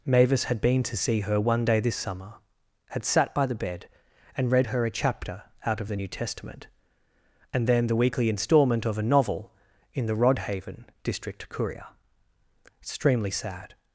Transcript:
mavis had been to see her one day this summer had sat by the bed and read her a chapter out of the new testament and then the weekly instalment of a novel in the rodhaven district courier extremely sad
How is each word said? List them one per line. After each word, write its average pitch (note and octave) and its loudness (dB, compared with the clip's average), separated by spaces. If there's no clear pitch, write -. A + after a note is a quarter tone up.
mavis B2+ 4
had A2+ -2
been B2+ 2
to A#2+ -4
see A2 0
her G#2 0
one A#2 2
day A2+ 2
this A2 -2
summer F#2+ -8
had - -6
sat - 0
by C#3+ 2
the B2 -4
bed F2+ -6
and B2+ 0
read B2+ 4
her A#2 -2
a A#2 -2
chapter G#2+ -4
out A2 -2
of G2+ -6
the G#2 -4
new G2 -4
testament - -10
and A#2 0
then A#2+ 4
the A2+ 2
weekly A#2+ 2
instalment A#2+ 4
of G#2+ -2
a G#2+ -2
novel A2+ 2
in B2 -2
the A2 0
rodhaven A2 0
district - -6
courier - -6
extremely A2+ 0
sad F2+ -8